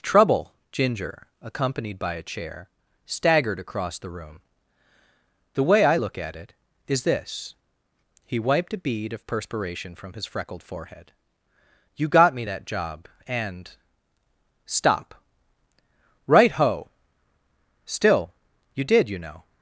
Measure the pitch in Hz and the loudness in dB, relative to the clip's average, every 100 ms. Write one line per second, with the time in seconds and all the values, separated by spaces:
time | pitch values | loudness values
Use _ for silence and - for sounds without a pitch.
0 | - 196 202 101 - _ _ - 131 110 | 6 6 6 2 -2 _ _ -2 -2 0
1 | 87 - - _ - - 131 - 110 95 | -6 -10 -20 _ -14 -4 -4 -4 -8 -6
2 | 90 85 - - 80 80 90 _ _ _ | -6 -6 -8 -10 -10 -12 -18 _ _ _
3 | - - 165 160 117 92 90 107 90 - | -12 -2 2 2 0 -6 -6 -6 -6 -8
4 | 92 87 78 76 _ _ _ _ _ _ | -12 -12 -14 -20 _ _ _ _ _ _
5 | _ _ _ _ _ - 143 214 151 160 | _ _ _ _ _ -2 4 6 6 4
6 | 104 - 80 80 85 _ _ _ - 135 | -2 -6 -10 -10 -18 _ _ _ -4 -2
7 | 170 131 - - - _ _ _ _ _ | 0 -2 -4 -12 -14 _ _ _ _ _
8 | _ _ _ 120 113 143 175 196 143 110 | _ _ _ -4 0 0 -2 -6 -4 -4
9 | 107 110 - 113 - 110 92 87 92 87 | -6 -10 -6 -6 -4 -6 -6 -8 -12 -14
10 | 95 90 - 104 87 87 - 87 80 80 | -14 -12 -8 -8 -8 -12 -10 -12 -10 -16
11 | 80 _ _ _ _ _ _ _ _ - | -20 _ _ _ _ _ _ _ _ -6
12 | 151 165 170 127 110 95 - 101 82 78 | 4 6 6 4 -6 -8 -6 -6 -4 -8
13 | - _ - 123 107 90 92 - _ _ | -18 _ -8 -6 -4 -8 -16 -20 _ _
14 | _ _ _ _ _ _ - - 147 101 | _ _ _ _ _ _ -8 0 2 0
15 | - - _ _ _ _ _ _ _ _ | -4 -20 _ _ _ _ _ _ _ _
16 | _ _ - 160 233 - 139 82 - _ | _ _ 6 6 6 2 0 0 -10 _
17 | _ _ _ _ _ _ _ _ - - | _ _ _ _ _ _ _ _ -12 2
18 | 214 135 87 _ _ _ _ - 135 220 | 4 4 0 _ _ _ _ -8 2 2
19 | 120 92 80 80 _ _ | 2 -6 -10 -16 _ _